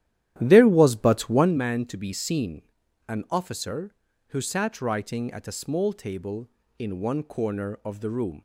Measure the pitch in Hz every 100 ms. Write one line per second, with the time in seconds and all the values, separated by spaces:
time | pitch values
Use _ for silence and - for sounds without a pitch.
0 | _ _ _ - 120 202 247 165 147 113
1 | 117 110 - 117 175 151 123 120 123 101
2 | 98 98 - 165 101 76 _ _ _ _
3 | - 110 - 180 180 117 107 120 202 _
4 | _ _ _ 139 - 185 214 - 123 107
5 | 101 120 120 107 107 - - 160 208 202
6 | 104 95 101 104 123 _ _ _ 113 92
7 | 110 143 147 - 110 101 101 104 107 104
8 | 107 120 104 76